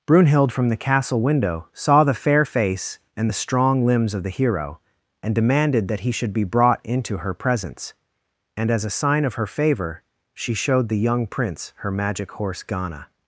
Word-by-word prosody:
Brunhild 150 Hz, -5 st, +6 dB
from 125 Hz, 0 st, 0 dB
the 115 Hz, -, 0 dB
castle 135 Hz, -2 st, +1 dB
window 110 Hz, -, 0 dB
saw 150 Hz, +1 st, +5 dB
the 140 Hz, -2 st, +2 dB
fair 145 Hz, +6 st, +3 dB
face 105 Hz, -10 st, -2 dB, 0.2 s
and 110 Hz, +1 st, 0 dB
the 110 Hz, -, 0 dB
strong 130 Hz, +4 st, +2 dB
limbs 115 Hz, -3 st, +2 dB
of 95 Hz, -, -4 dB
the 95 Hz, -, -4 dB
hero, 95 Hz, -, -2 dB, 0.4 s
and 110 Hz, +1 st, -2 dB
demanded 120 Hz, -1 st, +2 dB
that 105 Hz, -2 st, -3 dB
he 120 Hz, +4 st, -2 dB
should 115 Hz, -3 st, -3 dB
be 110 Hz, -, 0 dB
brought 120 Hz, +4 st, +3 dB
into 120 Hz, -4 st, -3 dB
her 95 Hz, -2 st, -5 dB
presence, 115 Hz, -, -4 dB, 0.6 s
and 110 Hz, +2 st, -1 dB
as 115 Hz, -2 st, 0 dB
a 110 Hz, -, -4 dB
sign 145 Hz, +7 st, +1 dB
of 130 Hz, -5 st, -2 dB
her 110 Hz, -, -3 dB
favor 95 Hz, -, -2 dB, 0.3 s
she 120 Hz, -, -4 dB
showed 130 Hz, +1 st, +1 dB
the 110 Hz, -1 st, -1 dB
young 120 Hz, +2 st, 0 dB
Prince 105 Hz, -, -5 dB
her 100 Hz, -, -6 dB
magic 100 Hz, 0 st, -4 dB
horse 95 Hz, -3 st, -6 dB
Gana. 90 Hz, -7 st, -7 dB
115 Hz, 190 wpm, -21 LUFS, 100-130 Hz, 0.6 s, Brunhild